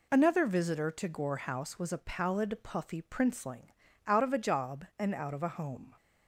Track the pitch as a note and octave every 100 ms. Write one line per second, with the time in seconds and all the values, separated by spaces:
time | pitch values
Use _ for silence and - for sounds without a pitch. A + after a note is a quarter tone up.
0 | _ C4+ D#4 E4+ C#4+ F3+ E3+ D#3+ D#3 D#3
1 | F#3+ D#3 C#3+ C#3 - B2+ D3 - F3 E3+
2 | - - F3+ G3 G#3+ G#3+ - E3+ - E3
3 | - - B3+ - C3+ A#2+ - _ _ _
4 | - G#3 C4 B3+ G#3+ D3 B2+ C#3 F3+ -
5 | G3+ - C#3+ C#3+ E3+ - D3 B2+ - -
6 | _ _